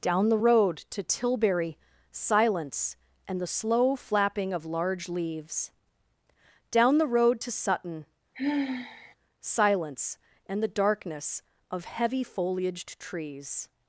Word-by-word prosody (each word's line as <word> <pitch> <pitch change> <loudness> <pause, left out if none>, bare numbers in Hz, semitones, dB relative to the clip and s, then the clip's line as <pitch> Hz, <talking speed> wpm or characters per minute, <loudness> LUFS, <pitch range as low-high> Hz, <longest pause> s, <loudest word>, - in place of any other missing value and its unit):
Down 185 +4 +3
the 225 - +5
road 215 -7 +5
to 200 - -4
Tilbury, 200 -9 +1 0.3
silence 195 - +1 0.3
and 185 - -3
the 180 - -3
slow 235 +8 +2
flapping 200 -4 0
of 170 -2 -3
large 175 +2 -3
leaves. 165 -3 -4 1.0
Down 240 +5 +6
the 315 0 +5
road 240 -2 +4
to 245 - -5
Sutton, 175 -7 -2 1.4
silence 190 - +1 0.3
and 200 +3 -3
the - - +3
darkness 195 -8 -1 0.3
of 180 -1 -5
heavy 240 +3 -1
foliaged 185 -4 -4
trees. 145 -5 -7
190 Hz, 110 wpm, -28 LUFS, 170-225 Hz, 1.4 s, Down